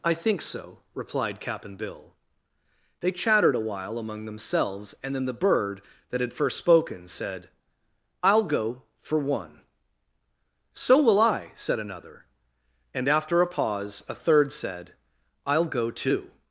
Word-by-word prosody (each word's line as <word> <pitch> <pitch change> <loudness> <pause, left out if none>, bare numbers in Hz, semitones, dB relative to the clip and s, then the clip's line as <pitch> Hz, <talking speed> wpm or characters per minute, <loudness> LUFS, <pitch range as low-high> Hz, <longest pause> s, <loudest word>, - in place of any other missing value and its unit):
"I 170 0 +2
think 180 +2 0
so," - - -3 0.2
replied - - -4
Cap'n 100 - -8
Bill. 105 +2 -11 0.9
They 180 - +1
chattered 210 +4 +4
a - - 0
while 110 0 -5
among 110 -1 -8
themselves 105 -2 0
and 135 0 -4
then 130 -1 -2
the 130 - -3
bird 100 - 0 0.3
that 125 - -3
had 125 -1 -3
first - - +1
spoken 160 - +3
said: 90 - -2 0.7
"I'll 215 +3 +6
go, 125 - -2 0.2
for 155 - -2
one." 140 -1 -4 1.1
"So 260 +3 +5
will 225 -8 +5
I," 225 0 +2
said - - +1
another; 100 -6 -11 0.7
and 130 - -2
after 155 +4 +3
a 180 - +3
pause 105 - -3
a - - -5
third 145 +3 +3
said: 90 -11 0 0.5
"I'll 155 +4 +2
go, 120 -7 -2
too." - - -1
130 Hz, 145 wpm, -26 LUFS, 105-170 Hz, 1.1 s, I'll